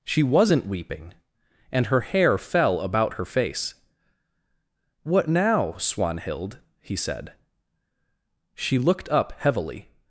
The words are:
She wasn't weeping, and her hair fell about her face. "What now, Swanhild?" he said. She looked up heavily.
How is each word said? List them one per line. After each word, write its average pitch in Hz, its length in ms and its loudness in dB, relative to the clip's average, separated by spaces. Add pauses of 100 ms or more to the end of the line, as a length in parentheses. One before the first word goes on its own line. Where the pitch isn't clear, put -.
She - 200 2
wasn't 156 420 4
weeping, 87 480 -8 (580)
and 123 160 0
her 123 140 2
hair 156 360 2
fell 107 440 2
about 107 320 0
her 92 120 -6
face. - 500 -4 (1300)
"What 175 240 2
now, 170 500 2
Swanhild?" 85 840 -4 (200)
he - 160 -6
said. - 380 -8 (1200)
She - 220 -2
looked 147 320 0
up 143 300 0
heavily. 82 520 -2 (180)